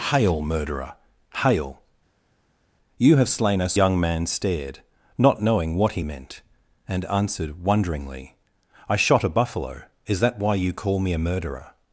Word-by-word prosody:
'Hail, 100 - +2
murderer! 75 -3 -5 0.5
hail! 70 -1 0 1.2
you 160 - +7
have 130 -4 +4
slain 100 -5 +1
us 90 +2 0
young 95 -2 +4
man 85 0 -1
stared, 80 -9 -3 0.4
not 135 -3 +5
knowing 105 -7 +1
what 105 +2 +2
he 90 - -5
meant, 75 -5 -9 0.5
and 95 -1 -3
answered, 95 -5 -3
wonderingly: 75 -10 -2 0.5
'I - - +1
shot - - +4
a - - +2
buffalo; - - -3 0.2
is 105 -1 -2
that 120 -3 +1
why 105 0 +1
you 90 -1 -1
call 95 +1 -2
me 95 -1 -1
a 85 - -2
murderer? 85 -5 -5
90 Hz, 150 wpm, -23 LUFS, 80-100 Hz, 1.2 s, you